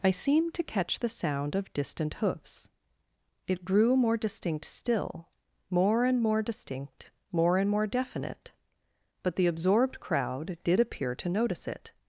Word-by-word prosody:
I 190 - +6
seemed 305 - +2
to 340 - -1
catch 190 - -1
the 235 - -1
sound 145 -8 -2
of 195 0 -2
distant 150 +2 -2
hoofs - - -3 0.8
it 185 -1 -2
grew 215 +7 +5
more 230 -3 +4
distinct 180 -8 -2
still 205 -8 -2 0.4
more 200 +7 +4
and 255 -1 +3
more 220 -1 +2
distinct, 140 - -6 0.2
more 175 0 +3
and 195 +2 +2
more 210 +1 +2
definite, 250 +4 -4 0.7
but 180 -3 -1
the 185 - +3
absorbed 185 +10 +2
crowd 155 +7 -2
did 180 +5 +4
appear 135 - -1
to 175 - -5
notice 220 +7 -1
it. - - -8
195 Hz, 155 wpm, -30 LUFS, 170-230 Hz, 0.8 s, I